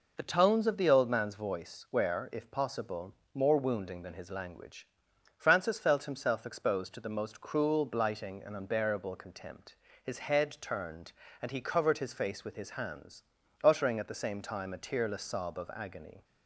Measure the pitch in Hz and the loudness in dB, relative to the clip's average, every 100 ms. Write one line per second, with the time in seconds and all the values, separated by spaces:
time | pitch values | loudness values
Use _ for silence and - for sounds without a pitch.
0 | _ - - 160 190 220 220 190 170 135 | _ -12 -2 4 6 6 2 2 6 8
1 | 120 120 104 98 104 87 85 - - 127 | 6 2 0 -4 -4 -4 -6 -18 -2 2
2 | 92 87 131 117 - - 135 - 107 87 | 2 0 -4 -10 -8 -4 -4 -4 -6 -8
3 | 92 - _ 135 139 151 131 117 92 87 | -8 -16 _ 0 4 4 2 -2 -4 -8
4 | 90 87 87 95 90 85 - - - _ | -10 -12 -8 -8 -8 -12 -16 -18 -20 _
5 | _ _ _ _ 156 180 208 - 170 143 | _ _ _ _ 6 6 4 0 4 4
6 | - 131 127 110 120 - 120 98 92 - | 2 -2 0 0 -4 -2 0 2 -2 -8
7 | 107 107 107 - - 151 151 156 135 113 | -4 -4 -4 -8 -2 2 4 2 0 0
8 | 110 107 101 98 - 104 95 113 107 104 | 0 0 -8 -8 -8 -8 -2 0 2 0
9 | 95 92 92 90 85 - - _ _ - | -4 -8 -14 -14 -14 -14 -18 _ _ -12
10 | - 127 - 147 147 - - 107 85 80 | -10 -8 2 2 2 -4 -6 -4 -4 -10
11 | 90 _ - - 127 131 127 170 156 151 | -14 _ -20 -10 -6 -6 0 2 2 2
12 | 131 - 101 98 107 113 98 - 107 73 | -2 -4 -4 -4 -10 -8 -10 -6 -6 -8
13 | - - _ _ _ _ 151 156 131 110 | -14 -20 _ _ _ _ 6 6 2 0
14 | 104 117 113 101 101 104 95 92 - 131 | -4 -4 -4 -6 -6 -6 -6 -8 -4 -2
15 | 113 101 - 104 87 82 85 - 101 92 | -2 -4 -6 -4 -4 -6 -10 -8 -10 -10
16 | 78 87 _ _ | -16 -18 _ _